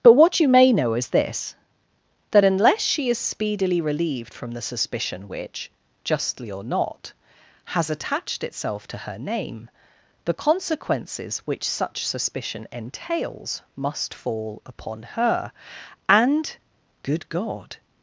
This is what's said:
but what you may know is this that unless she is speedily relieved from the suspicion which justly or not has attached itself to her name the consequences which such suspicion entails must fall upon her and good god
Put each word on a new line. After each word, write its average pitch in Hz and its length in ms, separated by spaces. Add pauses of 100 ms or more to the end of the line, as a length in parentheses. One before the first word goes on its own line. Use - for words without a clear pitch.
but 247 100
what 311 280
you 302 80
may 254 240
know 131 220
is 123 160
this - 460 (760)
that 202 140
unless 196 380
she - 280
is 240 100
speedily 190 640
relieved 147 520
from 120 200
the 117 80
suspicion 104 680
which 90 440 (340)
justly 131 460
or 98 140
not - 480 (540)
has 160 240
attached - 540
itself 107 440
to 107 100
her 101 200
name 123 520 (540)
the 170 100
consequences 170 1080
which - 240
such - 380
suspicion - 680
entails 123 920 (140)
must - 380
fall 110 520
upon 110 360 (120)
her 160 380 (560)
and 262 480 (460)
good 151 280
god 160 460 (260)